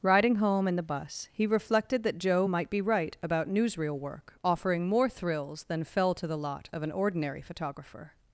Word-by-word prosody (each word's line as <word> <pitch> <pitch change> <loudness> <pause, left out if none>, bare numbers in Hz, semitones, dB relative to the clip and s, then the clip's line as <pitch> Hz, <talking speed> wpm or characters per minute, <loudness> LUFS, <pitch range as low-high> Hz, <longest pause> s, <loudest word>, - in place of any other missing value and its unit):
Riding 200 +5 +7
home 195 -2 +3
in 180 -1 +1
the - - 0
bus, 150 -2 -6
he 215 - 0
reflected 220 +3 +2
that 220 -6 -1
Joe 185 +1 +3
might 170 -4 0
be 205 - 0
right 200 -6 +1
about 165 -2 0
newsreel 165 -9 0
work 140 +1 -11
offering 175 0 +2
more 240 +5 +4
thrills 155 -6 -4
than 160 -1 -3
fell 185 +3 +2
to 175 - -7
the 160 -1 -3
lot 145 -2 -6
of 165 -2 -6
an 155 - -3
ordinary 170 -7 -1
photographer. 155 -5 -10
175 Hz, 195 wpm, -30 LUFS, 155-205 Hz, -, Riding